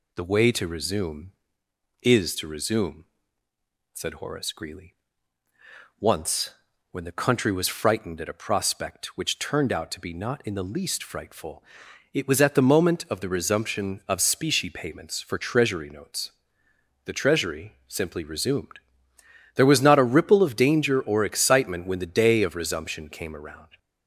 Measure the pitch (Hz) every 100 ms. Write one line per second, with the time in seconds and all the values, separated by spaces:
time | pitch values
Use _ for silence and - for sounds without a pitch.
0 | _ - 87 104 120 117 90 82 76 104
1 | 87 76 90 _ _ _ _ _ _ _
2 | 123 120 80 - 80 76 - 110 90 76
3 | - _ _ _ _ _ _ _ _ -
4 | 82 78 - 85 - - 78 80 90 _
5 | _ _ _ _ _ _ - - - _
6 | 104 85 80 - - _ _ _ _ 90
7 | 87 - - 120 113 95 90 - 110 110
8 | - 82 80 - - 98 - - 78 _
9 | - - 90 - - 147 131 90 80 -
10 | 90 85 110 139 - 101 92 131 185 -
11 | - 78 76 - 80 71 _ - - -
12 | _ 139 135 131 143 - 127 151 170 170
13 | - 98 95 90 85 104 110 - 98 95
14 | - 92 - - 160 - 92 - 82 -
15 | - - - 95 - 123 113 90 73 73
16 | 71 - - _ _ _ _ _ _ _
17 | - - 135 156 90 76 101 _ _ -
18 | 90 92 76 78 117 135 - - _ _
19 | _ _ _ - _ - 135 135 139 143
20 | 123 135 170 202 180 110 127 156 139 135
21 | - 107 98 - - 131 127 87 90 92
22 | 87 110 113 113 92 85 80 82 78 -
23 | 78 - 80 76 76 - 76 _ _ _